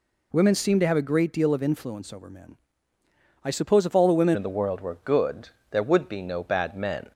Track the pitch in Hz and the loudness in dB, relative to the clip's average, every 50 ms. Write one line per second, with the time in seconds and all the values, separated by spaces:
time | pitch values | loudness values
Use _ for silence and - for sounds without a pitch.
0 | _ _ _ _ _ _ - 156 190 202 196 - - 202 202 196 180 165 165 151 | _ _ _ _ _ _ 0 2 4 4 4 2 2 2 2 2 4 4 2 2
1 | 143 135 147 160 165 165 - 160 156 151 147 131 139 143 151 - - 131 107 104 | 0 0 0 0 0 0 0 0 2 2 2 0 0 -2 -2 -4 -6 -12 -10 -10
2 | 101 - 110 95 95 95 95 92 90 - - _ _ _ _ _ _ _ _ _ | -12 -14 -16 -16 -16 -18 -18 -18 -20 -20 -20 _ _ _ _ _ _ _ _ _
3 | _ _ _ _ _ _ _ _ _ 139 135 - 160 - 208 208 180 175 - 190 | _ _ _ _ _ _ _ _ _ -8 -4 -4 0 2 2 2 2 4 2 4
4 | 180 180 170 165 170 175 165 101 95 95 95 104 101 98 92 92 95 90 85 - | 4 4 4 4 4 2 2 0 -2 -4 -2 -2 -2 -2 -2 -4 -6 -8 -8 -8
5 | _ - 143 135 85 71 71 101 - - _ _ _ _ - 104 104 127 170 180 | _ 0 0 2 2 0 -4 -8 -16 -20 _ _ _ _ -4 -2 0 2 0 0
6 | 180 - 107 98 90 90 90 87 87 - 101 92 87 85 95 95 101 101 87 - | 0 -4 -10 -8 -6 -6 -6 -8 -4 -2 -2 -2 -2 -4 -6 -6 -6 -6 -6 -8
7 | - - _ | -10 -14 _